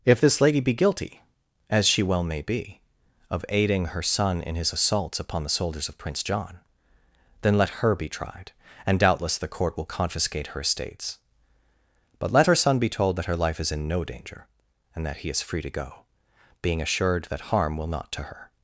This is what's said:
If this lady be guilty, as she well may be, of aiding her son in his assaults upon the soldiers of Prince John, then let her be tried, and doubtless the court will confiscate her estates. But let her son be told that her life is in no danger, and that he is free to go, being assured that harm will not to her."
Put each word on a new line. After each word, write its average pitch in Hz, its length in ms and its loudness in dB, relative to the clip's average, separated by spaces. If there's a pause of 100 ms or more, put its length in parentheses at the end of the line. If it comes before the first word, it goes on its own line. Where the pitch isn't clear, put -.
If 120 160 6
this - 220 4
lady 147 180 6
be 127 140 0
guilty, - 480 0 (480)
as 107 180 4
she - 140 4
well 92 220 2
may 80 180 -4
be, 104 400 -6 (480)
of - 200 -4
aiding 101 380 2
her 82 140 -6
son 92 400 0
in 80 140 -6
his 82 180 -2
assaults - 460 0
upon - 240 -6
the 73 60 -6
soldiers 78 400 -2
of - 100 -16
Prince - 240 -8
John, 95 380 -6 (840)
then 104 160 6
let 101 220 2
her 110 160 4
be 80 120 -6
tried, - 460 -10 (320)
and 95 120 2
doubtless 90 400 4
the 82 120 -6
court - 260 -2
will 80 100 -6
confiscate 80 640 -2
her 69 140 -10
estates. - 580 -6 (1000)
But 92 140 -4
let 135 160 6
her 175 80 6
son 135 240 4
be 117 100 2
told 95 280 0
that 95 100 -4
her 87 80 0
life 82 240 0
is 80 140 -2
in 76 160 -4
no 85 160 -2
danger, - 420 -14 (480)
and 80 100 -6
that 71 120 -6
he - 120 -6
is 71 120 -2
free 82 200 -4
to 71 80 -8
go, - 360 -10 (560)
being 82 200 0
assured 87 480 0
that - 220 -6
harm 80 240 2
will 78 120 -4
not 82 260 -6
to 76 100 -8
her." - 260 -16 (140)